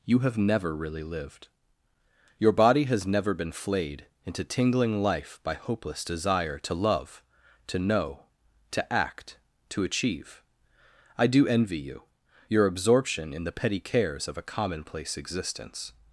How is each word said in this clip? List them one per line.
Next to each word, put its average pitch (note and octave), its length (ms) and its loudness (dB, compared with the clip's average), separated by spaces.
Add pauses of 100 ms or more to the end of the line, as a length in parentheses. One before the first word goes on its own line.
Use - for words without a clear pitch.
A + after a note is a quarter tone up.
You A#2+ 140 4
have B2 180 0
never G2+ 380 2
really D#2 280 -6
lived. D#2 440 -10 (920)
Your A2 120 8
body A#2+ 340 6
has A#2 200 0
never G2 280 0
been E2 180 -4
flayed D#2 540 -4 (200)
into F#2 180 -6
tingling A#2+ 580 2
life F#2 420 -2
by D#2+ 100 -4
hopeless - 500 -6
desire E2+ 560 -2
to - 140 -6
love, F2 500 -2 (440)
to F#2+ 120 -4
know, F2+ 420 0 (500)
to - 200 -4
act, - 460 -4 (320)
to G2+ 140 -2
achieve. - 580 -4 (760)
I A#2+ 100 4
do C3+ 200 6
envy A2+ 300 2
you C2+ 260 -10 (460)
your G#2+ 160 6
absorption F#2+ 680 2
in E2 120 -6
the E2+ 60 -4
petty G2+ 280 -2
cares E2 480 -2
of F2 100 -8
a E2+ 60 -10
commonplace D#2+ 720 -6
existence. - 760 -8 (200)